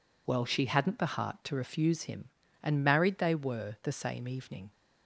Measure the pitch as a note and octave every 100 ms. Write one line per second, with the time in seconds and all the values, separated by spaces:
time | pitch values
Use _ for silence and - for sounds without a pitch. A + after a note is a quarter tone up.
0 | _ _ - B2+ A#2+ - C3 C#3+ E3 G#3
1 | C#3+ - G#2+ - - C#3 B2+ - D#3 E3
2 | - G#2 G#2+ _ _ _ D3+ D3 C#3+ D3
3 | F#3 F#3+ E3+ E3 C3+ A#2 G#2 A2 - -
4 | B2 B2 B2 C3 - - G2+ _ _ _